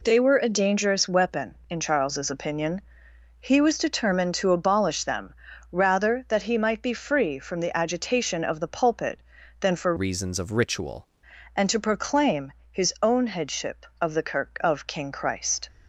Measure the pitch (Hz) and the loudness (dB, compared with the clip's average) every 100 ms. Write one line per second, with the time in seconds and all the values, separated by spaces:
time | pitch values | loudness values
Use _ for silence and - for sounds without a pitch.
0 | 226 233 254 277 240 208 196 202 202 196 | 4 4 6 4 2 2 2 2 2 2
1 | - 180 180 151 117 - - 170 - 147 | 2 2 2 -2 -6 -12 -10 -6 0 0
2 | 135 139 139 135 156 151 156 185 - - | 0 -2 -6 -4 -4 -2 -2 -4 -8 -20
3 | - - - - - 277 302 302 - - | -20 -20 -20 -20 2 4 4 2 -2 0
4 | 214 185 180 170 190 175 190 208 190 - | 0 0 0 0 2 2 4 2 2 0
5 | - 110 95 - - - - 175 190 190 | -4 -6 -8 -20 -20 -20 -8 2 4 4
6 | 214 247 254 214 202 233 220 220 254 226 | 2 0 0 -2 0 0 0 0 -4 -6
7 | - 285 180 139 - 175 170 165 165 175 | 0 0 0 -4 -8 -4 -2 -2 -2 -4
8 | - 247 226 170 165 156 165 - 247 - | 0 0 0 -2 -4 -4 -6 2 2 2
9 | 135 - - - - - 190 175 185 165 | -6 -8 -18 -20 -20 -2 0 2 0 0
10 | 95 92 95 90 90 110 117 - 76 - | -2 -2 -4 -4 -2 0 0 -2 -6 -10
11 | - _ - - - - 196 220 214 208 | -16 _ -20 -20 -8 -2 0 0 0 -2
12 | - 285 285 151 139 - - - 185 - | 0 2 2 0 -4 -16 -10 -2 -2 0
13 | 220 247 240 185 147 - - - - _ | 2 2 0 -4 -6 -6 -8 -10 -18 _
14 | 165 156 156 143 131 - 175 143 - 165 | 0 0 0 -4 -4 -2 0 0 -4 -8
15 | 143 - 139 110 - - - - | -8 -4 -4 -4 -4 -6 -8 -18